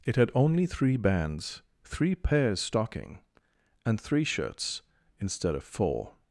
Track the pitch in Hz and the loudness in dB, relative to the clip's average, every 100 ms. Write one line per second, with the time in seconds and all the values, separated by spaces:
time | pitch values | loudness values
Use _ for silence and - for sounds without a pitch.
0 | - 131 120 - 147 165 180 - 135 131 | 0 2 4 4 4 4 0 2 2 4
1 | 98 95 78 76 - - _ _ - - | 2 2 0 -4 -10 -14 _ _ -16 -2
2 | 165 185 - 147 127 92 - 113 110 - | 0 0 2 2 2 0 -2 -2 -2 -8
3 | 52 - _ _ _ _ _ _ - 110 | -12 -18 _ _ _ _ _ _ -2 -2
4 | - 147 156 - 65 - - - _ _ | 0 0 0 -2 -4 -6 -8 -8 _ _
5 | _ _ 98 - 87 71 - - 90 58 | _ _ -8 -2 -2 -2 -6 -2 0 0
6 | - - _ | -6 -16 _